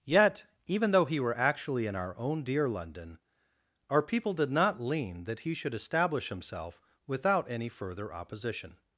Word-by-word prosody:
Yet, 205 +7 +6 0.2
even 210 +4 +2
though 185 -3 +7
he 160 -1 -1
were 120 -2 0
actually 130 -2 +1
in 100 - -4
our 90 -1 -5
own 150 +6 -2
dear 140 +3 +1
London, 85 -6 -8 0.7
our 150 +2 +5
people 230 -3 -1
did 150 -6 +1
not 185 +5 +4
lean 120 - -3
that 115 +4 -6
he 165 - -3
should 160 - -4
establish 155 +10 0
himself 85 -2 -8 0.3
without 160 +5 +2
any 120 -1 -4
further 100 -1 -9
opposition. 85 +5 -7
130 Hz, 165 wpm, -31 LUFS, 105-165 Hz, 0.7 s, though